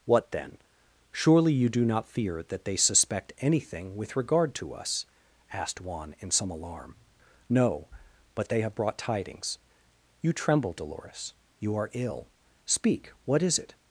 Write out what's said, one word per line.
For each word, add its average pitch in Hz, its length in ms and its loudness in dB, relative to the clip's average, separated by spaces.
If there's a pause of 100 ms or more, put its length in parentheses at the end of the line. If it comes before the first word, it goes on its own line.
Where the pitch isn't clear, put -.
"What 117 260 4
then? - 260 -6 (540)
Surely 160 420 6
you 123 160 4
do 120 160 2
not 113 240 0
fear 92 320 -4
that 92 240 -8
they 98 100 -4
suspect - 640 2
anything 98 560 -2
with 104 200 -8
regard 151 400 0
to 73 180 -8
us?" - 320 -6 (460)
asked - 300 -6
Juan, 80 380 -8
in 92 120 -6
some 95 180 0
alarm. 80 460 -10 (540)
"No; 120 380 4 (480)
but 107 140 -4
they 117 120 2
have 110 140 -4
brought 107 220 -2
tidings." - 600 -6 (640)
"You 160 120 2
tremble, 143 400 2
Dolores. - 600 -12 (260)
You 104 160 -2
are 107 180 -2
ill. 120 340 -6 (380)
Speak - 460 -2 (140)
what 143 160 2
is 180 160 0
it?" - 180 -8 (160)